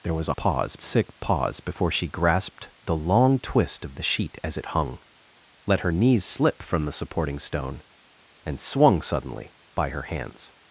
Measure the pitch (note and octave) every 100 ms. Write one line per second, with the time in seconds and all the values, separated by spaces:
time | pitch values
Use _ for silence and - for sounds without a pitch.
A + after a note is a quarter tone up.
0 | E2+ D#2+ D#2+ - G2 C#2 - - - A#2+
1 | G2+ - - E2+ - - - - F2 -
2 | D#2+ - E2+ F2 - - - _ - D#2+
3 | D#2+ G#2 C3 C3+ - B2 E2 - D2 C2+
4 | - - E2+ - D#2+ - - E2 C#2+ C2
5 | - _ _ _ _ _ - G2 F#2 E2+
6 | B2 A#2 - - D3+ - - E2+ D2 -
7 | E2 - D2+ C#2+ - D2+ C2+ C#2 - -
8 | _ _ _ _ E2 C#2+ - C#3 D3 F2
9 | - D2+ B1+ A1 A1 _ _ - D2 C#2+
10 | - D#2 A1+ - - _ _